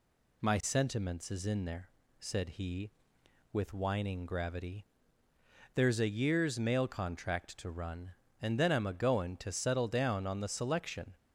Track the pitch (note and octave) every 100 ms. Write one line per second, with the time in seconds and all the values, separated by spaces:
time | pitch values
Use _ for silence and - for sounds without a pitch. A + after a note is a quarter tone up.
0 | _ _ _ _ A2 G#2 - C3+ C3+ A#2
1 | F#2 E2+ - F#2+ G2 G#2 F2+ E2+ F2+ _
2 | _ _ - G#2 F2 - F#2 F2 G#2 _
3 | _ _ _ _ _ G#2+ F#2+ G2 F#2+ G2+
4 | G2+ F2+ F2+ F2+ E2+ F2 F2 G2+ - _
5 | _ _ _ _ _ - - - B2+ A2+
6 | A2 G#2 C#3 E3 D#3+ A#2 A2+ B2+ C3 -
7 | F2+ E2+ - F2 - - F#2 E2 E2+ E2+
8 | F2+ - _ _ A2+ A2+ F3 C#3 G2+ F2+
9 | B2 A#2+ F2 F#2 G2+ - C3 B2+ A#2 A#2+
10 | C3+ G2+ F#2+ G2 G2+ - B2 E3 - -
11 | F#2+ - _